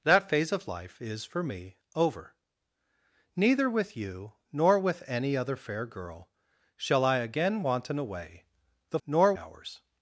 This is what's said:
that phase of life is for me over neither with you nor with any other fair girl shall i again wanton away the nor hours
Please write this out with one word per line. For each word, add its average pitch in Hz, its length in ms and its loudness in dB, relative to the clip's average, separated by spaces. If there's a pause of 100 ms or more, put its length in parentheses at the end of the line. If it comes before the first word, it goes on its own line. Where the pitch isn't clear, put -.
that 190 260 6
phase 156 220 2
of 196 160 -2
life 87 340 -8
is 110 240 -6
for 175 180 -6
me 95 340 -8 (180)
over 156 400 -2 (1000)
neither 247 340 4
with 220 260 -2
you 98 380 -8 (180)
nor 175 280 6
with 185 280 -2
any 135 300 0
other 131 180 -2
fair 107 300 -8
girl 87 440 -12 (460)
shall 131 300 2
i 131 120 4
again 156 440 -2
wanton 135 380 -2
away 90 460 -10 (440)
the 160 160 -2
nor 175 300 4
hours - 480 -16 (180)